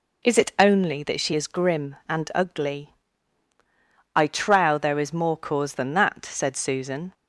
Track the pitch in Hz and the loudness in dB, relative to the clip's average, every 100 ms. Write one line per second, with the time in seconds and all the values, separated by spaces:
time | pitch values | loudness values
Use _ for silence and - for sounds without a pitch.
0 | _ _ 247 - - - 202 196 180 143 | _ _ 2 2 2 4 6 6 2 -2
1 | 147 147 - 156 143 - 180 160 143 139 | -4 -4 -2 -2 -2 0 0 0 -4 -12
2 | - 160 156 - 185 - 143 143 147 _ | -6 -4 -2 -2 -2 -2 -6 -6 -14 _
3 | _ _ _ _ _ _ _ _ _ _ | _ _ _ _ _ _ _ _ _ _
4 | _ - 156 - - 196 165 151 151 147 | _ 0 0 -2 2 4 4 2 0 -2
5 | 147 165 165 156 - 143 143 - 131 170 | -2 -2 -2 -4 -4 -2 -2 -4 -2 0
6 | 202 - - - 139 - - 131 131 135 | 0 -2 -12 -4 -4 -4 -4 -6 -6 -10
7 | 180 _ | -10 _